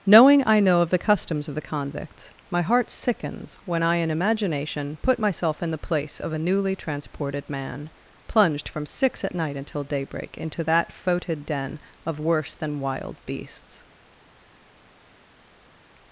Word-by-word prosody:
Knowing 250 +8 +10
I 215 -1 +6
know 185 -4 +5
of 170 - +2
the 180 - +3
customs 170 -6 +1
of 150 - -6
the 155 - -4
convicts, 145 0 -6 0.2
my 175 -2 +1
heart 240 +7 +2
sickens 245 - 0
when 170 -3 -1
I 170 +1 +3
in 165 -1 0
imagination 155 -5 -1
put 255 -1 +3
myself 175 -7 0
in 170 - -1
the 160 - -2
place 155 -1 -3
of - - -4
a 155 - -2
newly 190 +4 +1
transported 145 -3 -5
man, 140 +2 -6 0.4
plunged 165 -10 +3
from 150 -1 -5
six 260 - +2
at 195 - -6
night 155 -5 -3
until 145 +1 -6
daybreak 140 -1 -6
into 160 +1 -4
that 165 +1 +2
foetid 175 -4 -2
den 145 -1 -4 0.3
of 165 -2 -3
worse 155 -1 0
than 150 -2 -5
wild 135 -1 -5
beasts. - - -8
160 Hz, 155 wpm, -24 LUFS, 145-185 Hz, 0.4 s, Knowing